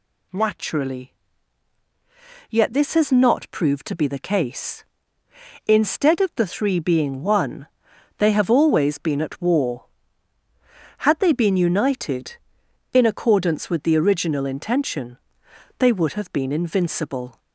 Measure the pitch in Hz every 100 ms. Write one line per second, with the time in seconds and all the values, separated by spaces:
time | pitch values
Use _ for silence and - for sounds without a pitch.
0 | _ _ _ 185 - - - 156 135 131
1 | 131 _ _ _ _ _ _ _ _ _
2 | _ _ - - _ 220 220 254 294 330
3 | 302 247 254 - - - 156 139 - -
4 | 143 135 - 202 127 - - - _ _
5 | _ _ _ - - - - 214 214 -
6 | 285 339 381 - 196 - 208 180 165 165
7 | 147 135 170 208 135 117 139 _ _ _
8 | _ _ 208 208 202 247 311 202 143 147
9 | 165 143 156 - 175 165 127 120 _ _
10 | _ _ _ _ _ _ _ - - _
11 | 269 330 370 269 214 185 175 180 262 262
12 | - 127 - - _ _ _ _ _ 254
13 | 226 208 240 202 175 156 - 165 - 156
14 | 175 190 175 143 139 135 - 262 269 151
15 | 123 123 _ _ _ - - _ 254 190
16 | 165 - 196 147 135 151 170 196 175 -
17 | 156 131 123 _ _